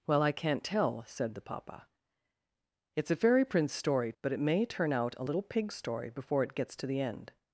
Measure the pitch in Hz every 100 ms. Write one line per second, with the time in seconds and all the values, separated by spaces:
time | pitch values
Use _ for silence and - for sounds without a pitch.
0 | - 147 147 147 160 139 - 214 147 113
1 | - - 117 - - - - - - _
2 | _ _ _ _ _ _ _ _ _ -
3 | 151 165 226 254 262 180 147 - - 135
4 | 117 - 135 127 147 175 233 - 160 131
5 | 120 - 131 170 208 220 214 - - 117
6 | 120 127 - 143 117 - 127 - 131 135
7 | 131 101 101 _ _